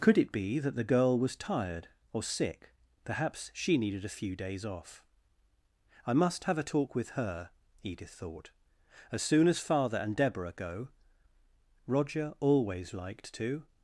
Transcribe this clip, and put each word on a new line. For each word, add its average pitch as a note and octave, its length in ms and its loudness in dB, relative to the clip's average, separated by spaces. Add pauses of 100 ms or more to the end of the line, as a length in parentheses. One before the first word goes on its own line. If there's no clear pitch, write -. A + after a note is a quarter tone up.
Could A3 160 8
it D#3+ 140 2
be G#2 260 -2
that C#3 180 -4
the A#2+ 80 -2
girl B2+ 360 6
was B2+ 160 0
tired F#2 520 -4 (240)
or A2+ 120 -2
sick? - 500 -4 (320)
Perhaps A#2+ 480 -6
she - 240 2
needed G2+ 260 -2
a - 160 -10
few F#2+ 160 -4
days F#2+ 300 -6
off. F#2 400 -10 (1000)
"I A#2+ 60 0
must E3+ 320 2
have F3+ 120 0
a D#3 60 -4
talk D3 340 -2
with B2 240 -4
her," F2+ 300 -6 (320)
Edith F2+ 300 -10
thought, - 380 -12 (600)
"as A2 100 -4
soon D#3+ 240 6
as E3+ 140 4
father B2+ 380 0
and G#2+ 180 -2
Deborah F#2+ 380 0
go." G2 340 -8 (1000)
Roger D3 540 0
always A2 540 2
liked F#2 400 -10
to C3+ 320 -4 (180)